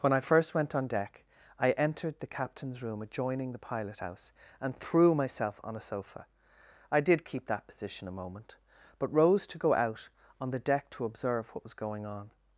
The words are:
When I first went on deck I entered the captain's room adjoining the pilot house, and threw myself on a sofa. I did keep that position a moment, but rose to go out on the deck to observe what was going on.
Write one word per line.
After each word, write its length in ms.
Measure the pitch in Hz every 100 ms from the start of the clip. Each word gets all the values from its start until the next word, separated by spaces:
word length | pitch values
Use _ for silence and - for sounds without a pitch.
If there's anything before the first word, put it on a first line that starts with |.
When 120 | 139
I 60 | 135
first 360 | - 160 165
went 180 | 165 147
on 140 | 143 131
deck 380 | 110 101 - _ _ - -
I 120 | 127
entered 460 | 135 151 156 165 151
the 80 | 139
captain's 540 | - 131 - 135 123
room 220 | 120 107
adjoining 480 | 110 - 127 131 131
the 80 | 123
pilot 400 | - 117 101 104
house, 340 | 92 - - _ - -
and 120 | 131
threw 400 | 131 - 165 170
myself 460 | 156 135 - 107 -
on 140 | -
a 60 | 110
sofa. 440 | - 101 - - - _ _ _ - - _
I 120 | 151
did 240 | 151 170
keep 220 | - 127 -
that 200 | 104 -
position 400 | - 101 - 95
a 40 |
moment, 440 | 92 90 95 - - _ _ - _
but 160 | 131
rose 320 | 151 165 196 -
to 100 | 160
go 160 | 165
out 340 | - 117 110 - _ _ _
on 120 | 131
the 80 | 127
deck 300 | 143 139 _
to 120 | -
observe 500 | 117 110 127 117 107
what 100 | -
was 100 | -
going 320 | - 110 107
on. 260 | 104 104 104 _ _